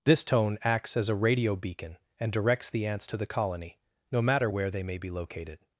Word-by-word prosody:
This 155 +2 +8
tone 105 -4 +2
acts 115 0 +1
as 115 -2 +2
a 110 - +2
radio 115 -1 +2
beacon, 90 -2 -10 0.2
and 110 -1 -1
directs 120 +4 +2
the 110 -2 -2
ants 105 -1 -2
to - - -4
the 105 -1 -4
colony, 90 -7 -4 0.3
no 120 - +2
matter 130 0 +3
where 100 -2 -1
they 95 -1 -5
may 90 0 -6
be 95 +1 -9
located. 85 -3 -9
105 Hz, 215 wpm, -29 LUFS, 95-115 Hz, 0.3 s, This